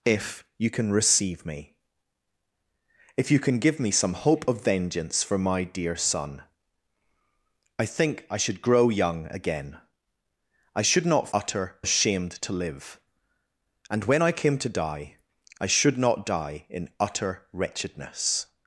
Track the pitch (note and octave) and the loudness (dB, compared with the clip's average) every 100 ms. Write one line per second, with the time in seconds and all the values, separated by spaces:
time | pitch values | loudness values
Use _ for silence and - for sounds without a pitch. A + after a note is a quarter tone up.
0 | - G#2+ - - _ _ A2 - A2 G2+ | 2 0 -2 -12 _ _ -2 0 2 2
1 | - - G2 E2+ E2 D2 D2+ _ _ _ | 4 2 0 -6 -10 -10 -14 _ _ _
2 | _ _ _ _ _ _ _ _ _ _ | _ _ _ _ _ _ _ _ _ _
3 | - - C3 C#3+ C#3 B2 D3+ D3+ A2+ - | -6 -4 2 4 4 2 2 2 0 2
4 | F#2+ F2 D3 D#3+ - A2+ - F#2+ F2+ F2 | 0 2 2 4 2 0 0 0 0 -4
5 | E2 - - G2 F#2+ F#2 F2+ F#2+ E2+ E2+ | -4 -4 0 0 2 0 -2 -4 -4 -2
6 | - E2 D2 C#2 - _ _ _ _ _ | -2 -2 -6 -10 -16 _ _ _ _ _
7 | _ _ _ _ _ _ _ - A2 - | _ _ _ _ _ _ _ -4 -4 0
8 | D#3 - - G#2 - F#2+ B2 B2 A#2+ G2+ | -2 -2 -6 -4 -2 -2 4 6 6 4
9 | F2 E2 D#2+ F#2+ F2+ D2+ C#2 D2 _ _ | 0 0 -6 -6 -4 -4 -6 -14 _ _
10 | _ _ _ _ _ _ _ - G#2 F3+ | _ _ _ _ _ _ _ -2 2 2
11 | E3 D3 - G2+ - G#2 F#2 - - - | 4 2 2 -2 -2 -6 -6 -6 -2 0
12 | A2+ G2 F2+ - - F2+ F2 C#2 - - | 2 0 -4 -8 -6 -4 -4 -6 -16 -20
13 | _ _ _ _ _ _ _ _ - G#2 | _ _ _ _ _ _ _ _ -6 -4
14 | G2+ D3 E3+ E3+ D3+ C#3 B2 F#2 D#2+ D2+ | 2 4 4 2 0 0 -2 -2 -4 -4
15 | D2 _ _ _ _ - G2 - D3 B2+ | -8 _ _ _ _ -8 -2 2 2 4
16 | B2 - G2 F2+ D2 D2+ _ F2 E2+ _ | 2 2 -2 -4 -4 -10 _ -10 -10 _
17 | G#2 - G2+ F#2 _ F2+ F#2 - - D#2 | -4 -2 -6 -6 _ -6 -6 -4 -10 -10
18 | C2 - - - - _ | -14 -6 -4 -4 -8 _